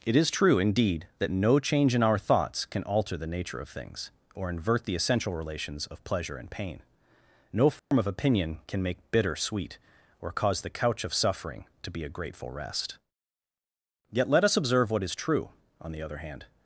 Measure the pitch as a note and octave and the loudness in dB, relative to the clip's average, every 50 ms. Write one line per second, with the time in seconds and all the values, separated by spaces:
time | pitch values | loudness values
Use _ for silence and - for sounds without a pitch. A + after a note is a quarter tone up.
0 | - A2+ A2+ C#3+ E3 - - - G3 F#3 C#3 F#2 F#2 G#2+ G2 A#2+ A#2 G2+ F2 D#2+ | 0 4 4 4 4 4 2 4 4 6 6 6 4 4 4 4 4 2 2 -2
1 | - - _ _ G2+ - F2+ F#2+ G2 A2+ C3+ D3 C3+ - D#3 C#3+ C#3+ C3+ A#2+ A#2+ | -6 -12 _ _ -2 0 2 2 4 6 6 4 4 2 2 4 4 4 4 4
2 | A#2 A2 G#2+ G2+ - - C3+ G2 D2 - - - - _ - G#2 - - G2+ G#2+ | 4 4 4 2 4 2 2 2 2 -2 -6 -8 -10 _ -6 -6 -4 0 0 0
3 | G2+ - F#2+ D#2 D#2+ D#2+ E2+ F2+ E2+ - - B1 C#2+ - - C#2+ A#1+ - - - | 0 0 -6 -6 -4 -4 -4 -4 -4 -6 -8 -10 -10 -10 -10 -12 -12 -10 -12 -14
4 | - - _ _ _ _ _ G2 F#2+ F2 E2+ E2 D#2+ A2+ A#2 A#2 - - F2+ E2 | -14 -14 _ _ _ _ _ -6 -4 -4 -4 -2 0 2 0 2 0 -2 -2 -2
5 | - - B2+ A2+ - G#2 F2+ D#2+ D#2+ D#2 D#2 D2+ - - D2 D2 - - D2+ - | 0 2 0 0 0 -2 -4 -4 -6 -6 -8 -8 -8 -8 -8 -10 -10 -12 -12 -16
6 | _ - G2+ F2+ E2+ - D2 B1+ A1+ - - - G2+ F2 C#2 - - _ _ _ | _ -4 -4 -4 -4 -6 -8 -10 -12 -12 -10 -8 -8 -8 -10 -12 -18 _ _ _
7 | _ _ _ _ _ _ _ _ _ _ - G#2 C3 D3+ - - _ _ C#3+ B2 | _ _ _ _ _ _ _ _ _ _ 2 4 4 4 4 0 _ _ 0 2
8 | F#2+ G2+ G2 - - C#3 B2 G2+ E2+ D#2+ D#2+ D#2 - - - G2 F#2 F2+ F2+ - | 2 0 -4 0 2 2 2 2 2 -2 -6 -10 -8 -6 -4 -2 -2 -2 -4 -6
9 | _ _ - A2+ G2+ F#2 D2+ - - - G#2+ G#2 E2 - - - _ _ _ _ | _ _ 2 2 2 2 -2 -4 -6 -4 -4 -6 -6 -6 -12 -20 _ _ _ _
10 | _ _ _ _ - F2 - - A2+ G2+ F#2+ - - E2+ - - - A#2+ A#2+ - | _ _ _ _ -10 -8 -4 0 0 0 0 0 -4 -8 -6 0 0 0 0 0
11 | - F2 - - - G#2 F#2 - - E2 B1 G1+ - _ _ _ - F2+ E2+ E2+ | -6 -4 -2 0 0 0 0 -2 -8 -10 -10 -10 -16 _ _ _ -12 -10 -8 -8
12 | D#2 D2 D#2+ F2 E2+ D2+ - - - B1 B1+ D2 C#2+ - - - - - - - | -8 -8 -8 -8 -8 -8 -10 -10 -12 -10 -8 -8 -10 -6 -6 -8 -8 -8 -12 -16
13 | _ _ _ _ _ _ _ _ _ _ _ _ _ _ _ _ _ _ _ _ | _ _ _ _ _ _ _ _ _ _ _ _ _ _ _ _ _ _ _ _
14 | _ _ - A#2+ B2+ G#2 C#3 E3 G3 G#3 - G#3 D#3 A#2 B2+ B2+ A#2+ G#2 A2 G#2 | _ _ -2 -2 2 4 4 4 6 4 4 2 2 4 4 4 4 4 2 0
15 | F#2+ F2+ - - - - D#3 G#2+ A#1 - - _ _ _ _ _ - E2 D#2+ D#2 | 0 -2 -6 -6 -2 0 0 0 0 -4 -14 _ _ _ _ _ -10 -8 -6 -6
16 | D#2 D2+ D2+ D2+ D#2+ D#2 C#2+ B1+ - _ _ _ _ | -6 -6 -8 -8 -10 -10 -12 -14 -16 _ _ _ _